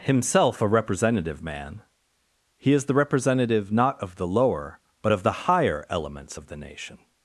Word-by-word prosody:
Himself 135 +8 +2
a 110 - +3
representative 105 -6 0
man, 75 -3 -11 0.7
he 135 - +2
is 145 -2 +2
the 140 - -1
representative 130 -7 +1
not 125 +5 +1
of 95 -2 -9
the 95 - -5
lower 90 - -1 0.2
but 110 - +3
of 105 -4 +1
the - - -1
higher - - +2
elements 70 -1 -8
of - - -17
the - - -15
nation. 75 0 -14
110 Hz, 165 wpm, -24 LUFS, 80-130 Hz, 0.7 s, a